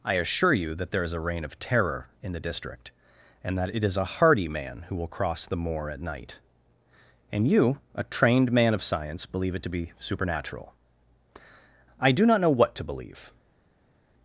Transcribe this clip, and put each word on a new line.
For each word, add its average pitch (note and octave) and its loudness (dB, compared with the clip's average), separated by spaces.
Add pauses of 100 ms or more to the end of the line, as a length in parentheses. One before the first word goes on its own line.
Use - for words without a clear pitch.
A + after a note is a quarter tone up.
I G#2 0
assure D3 2
you E2 0
that F2 -6
there F#2 -2
is E2 -4
a E2+ -4
reign E2+ -4
of - -14
terror E2 -2 (160)
in F#2 -8
the E2+ -6
district, - -8 (520)
and F#2 -2
that F#2 -2
it A2 0
is F#2+ 2
a F#2+ -4
hardy C#3 6
man D2+ -8
who F#2+ -6
will E2+ -4
cross E2+ -4
the F#2 -4
moor D#2+ -4
at C#2+ -10
night." D2+ -10 (920)
"And A2 0
you, C#3 4 (160)
a G2+ -4
trained B2+ 2
man A#2 4
of - -4
science, D#2 -4
believe F#2 -2
it F2+ -6
to F2 -6
be E2+ -6
supernatural?" D#2+ -4 (1200)
"I C3+ 4
do E3+ 4
not A3+ 6
know E3+ 4
what A#2+ 4
to - -4
believe." B1+ -10 (920)